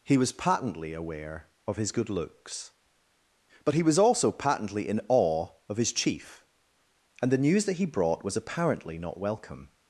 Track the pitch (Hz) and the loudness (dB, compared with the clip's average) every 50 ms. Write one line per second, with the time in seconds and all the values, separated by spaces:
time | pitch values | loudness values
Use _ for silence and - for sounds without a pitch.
0 | _ - 143 131 127 123 - - - 175 190 196 - 117 82 82 80 80 80 82 | _ 4 4 4 4 2 0 -2 0 0 0 2 0 -6 -6 -6 -8 -8 -6 -6
1 | 82 82 80 76 76 76 78 80 - _ _ _ _ - 104 113 110 98 - 120 | -6 -6 -8 -8 -8 -10 -10 -12 -14 _ _ _ _ -6 -2 -2 -2 -2 -2 -2
2 | 110 104 101 90 78 71 - _ _ - - - - - _ _ _ _ _ _ | -2 0 -2 -2 -4 -4 -8 _ _ -14 -14 -14 -14 -16 _ _ _ _ _ _
3 | _ _ _ _ _ _ _ _ _ _ - - _ 147 139 160 175 160 151 175 | _ _ _ _ _ _ _ _ _ _ -20 -4 _ 0 2 4 4 4 6 6
4 | 202 240 240 - - 110 - - - 139 143 - 107 95 101 104 92 - 104 110 | 6 6 6 4 2 0 0 2 0 0 0 0 -2 -4 -4 -4 -2 -2 -2 -2
5 | - - 127 127 98 82 80 80 85 - - _ _ - 107 110 117 - - - | 0 2 4 4 4 4 2 0 -2 -6 -10 _ _ -6 -2 -2 -2 0 -2 0
6 | - 160 98 69 - - - - _ _ _ _ _ _ _ _ _ _ _ _ | -2 -2 -2 -2 -10 -16 -20 -20 _ _ _ _ _ _ _ _ _ _ _ _
7 | _ _ _ - - 127 131 131 139 143 180 214 208 202 185 165 196 156 - 104 | _ _ _ -4 0 2 2 4 4 4 4 2 2 0 -2 -2 -2 -2 0 0
8 | 87 82 82 - - 98 98 110 - - - 170 170 160 110 - - 80 80 82 | 2 2 0 0 -4 -4 -4 -4 -6 -6 -4 -2 0 0 0 -2 -4 -10 -10 -8
9 | 87 85 - 87 98 101 110 - - - 76 67 71 71 _ _ _ | -8 -8 -8 -4 -4 -4 -4 -6 -8 -14 -16 -16 -16 -20 _ _ _